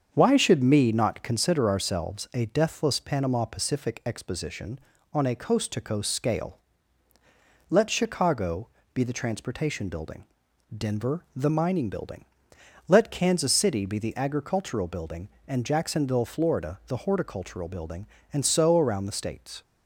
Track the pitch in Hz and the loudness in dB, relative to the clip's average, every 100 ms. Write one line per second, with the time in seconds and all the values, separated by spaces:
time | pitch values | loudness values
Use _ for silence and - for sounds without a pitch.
0 | _ - 196 269 - 160 123 147 120 113 | _ 4 6 6 6 6 6 6 6 4
1 | 104 - - 117 - 160 110 98 - 92 | 2 0 -6 -2 0 2 2 2 0 -2
2 | 85 101 - 123 113 147 160 - 151 - | -4 -8 -8 -4 -2 0 0 0 0 0
3 | - 143 135 120 113 - - 143 - - | -2 -2 0 0 -2 -4 -4 -2 -4 -4
4 | 120 - - 87 82 - - 135 _ _ | -8 -8 -8 -6 -6 -8 -10 -10 _ _
5 | _ 151 135 120 - 233 - - - 104 | _ -2 0 -2 0 -2 0 -8 -4 -4
6 | 101 - 127 95 - - _ _ _ _ | -2 -2 -2 -2 -4 -12 _ _ _ _
7 | _ _ _ _ _ _ _ 170 220 - | _ _ _ _ _ _ _ 2 4 0
8 | 226 - 180 131 90 85 117 _ _ - | -2 2 2 2 -2 -4 -8 _ _ -2
9 | 120 123 120 107 - 123 156 - 98 82 | -2 -2 -4 -4 -8 -4 -4 -4 -6 -6
10 | 80 - - _ _ _ _ 110 110 104 | -8 -12 -18 _ _ _ _ -6 -2 -2
11 | 120 165 _ 127 143 156 170 185 110 95 | -2 -4 _ -2 0 2 0 0 -2 -6
12 | - - - _ _ - - - - 196 | -8 -14 -16 _ _ -20 -20 -20 6 6
13 | 220 - 180 185 135 - 202 117 98 104 | 6 0 2 2 2 4 2 0 -2 -2
14 | 110 - 139 147 - 190 - 113 87 90 | -2 -2 -2 -2 -2 -2 -2 -4 -2 -4
15 | 82 80 101 _ - 131 117 151 165 160 | -6 -8 -10 _ -6 -4 0 0 0 -2
16 | 135 127 117 - 165 117 80 90 - 127 | 0 0 0 0 2 2 -2 -10 -8 -6
17 | - 196 - 101 87 - 85 92 80 82 | -2 -2 -2 -8 -8 -8 -8 -8 -8 -10
18 | 104 - _ 147 127 - 160 170 135 98 | -12 -20 _ -2 0 4 4 4 2 0
19 | 98 - 92 - - - _ _ | -4 -6 -8 -10 -16 -20 _ _